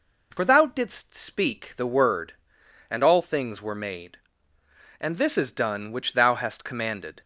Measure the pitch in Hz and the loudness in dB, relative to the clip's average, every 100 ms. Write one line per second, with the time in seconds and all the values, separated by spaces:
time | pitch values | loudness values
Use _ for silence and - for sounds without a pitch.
0 | _ _ _ - 180 269 302 269 233 - | _ _ _ -4 4 6 6 0 -4 -6
1 | - - - - 165 107 - - 123 131 | -12 -14 -8 -2 -2 -2 -14 -6 0 4
2 | 127 92 82 - _ _ _ _ _ 113 | 4 2 -8 -18 _ _ _ _ _ 2
3 | 143 175 - 151 123 101 107 104 104 90 | 4 4 2 -4 -4 -6 -8 -6 -8 -10
4 | 87 - _ _ _ _ _ _ - _ | -14 -20 _ _ _ _ _ _ -20 _
5 | 156 170 220 - 127 - 113 101 107 120 | -6 -2 0 0 -4 -2 -2 -2 -6 -6
6 | - 127 123 117 117 - - 120 113 104 | -2 4 4 4 -4 -8 -8 -4 -4 -4
7 | 80 - | -10 -14